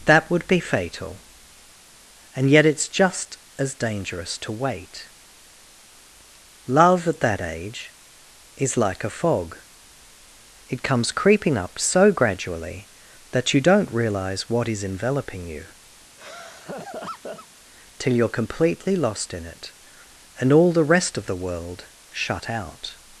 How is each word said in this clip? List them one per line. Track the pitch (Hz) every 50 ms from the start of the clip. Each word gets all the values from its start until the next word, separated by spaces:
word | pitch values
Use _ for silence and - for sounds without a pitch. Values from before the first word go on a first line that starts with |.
| -
That | - 151 160 - -
would | 175 170 -
be | - 190 175
fatal, | - - - 107 90 80 - - - 82 92 101 - - - - - - - - - - - - - - - - - - - - - - -
and | 131 131 135
yet | 143 151 151
it's | 156 143 - -
just | - - - 190 180 - - - - - - - - - -
as | 139 135 -
dangerous | - 120 113 107 101 92 - - 87 82 - - -
to | - -
wait. | 107 110 131 135 110 87 85 - - - - - - - - - - - - - - - - - - - - - - - - - - - - - - - - - - - -
Love | - 127 151 170 180 185 180 170
at | 170 147 -
that | - 120 101 92
age | 95 82 80 82 87 104 123 - - - - - - - - - - - - - - - -
is | - 139 127 -
like | 123 110 95 90 - -
a | 107
fog. | - - - 170 143 101 85 82 - - - - - - - - - - - - - - - - - - - - - - -
It | - 135 123
comes | - - 135 120 117 -
creeping | - - - 196 214 202 - 185 139
up | 104 90 - -
so | - - - - 185 196 214
gradually | 180 - 127 110 92 92 - 95 85 82 80 82 85 92 - - - - - - - - - -
that | - 127 - - -
you | 143
don't | 131 170 190 208 175 135
realize | 113 117 117 110 101 98 95 95 95 92 - -
what | 113 120 117
is | 113 110 98 101
enveloping | 95 95 92 107 123 143 139 120 - - 95 87
you, | 85 78 73 80 - - - - - - - - - - - - - - - - - - - - - - 508 - 784 740 640 698 - 1077 - - - - 1077 1077 - - - - - - - - - - -
till | - 131
you're | 123 117 117 107
completely | - 120 113 - - - 160 170 170 - - 185 196
lost | 180 143 113 101 - - -
in | - 87 82
it, | 82 80 - - - - - - - - - - - - - - - - -
and | 127 131
all | 143 156 175 180
the | 165 170 156
rest | 139 165 180 - - -
of | 123 101
the | - 98
world | 90 92 90 87 85 85 87 90 - - - - - - -
shut | - - - - 107 92 - -
out." | 117 113 92 73 - - - - - - - - - -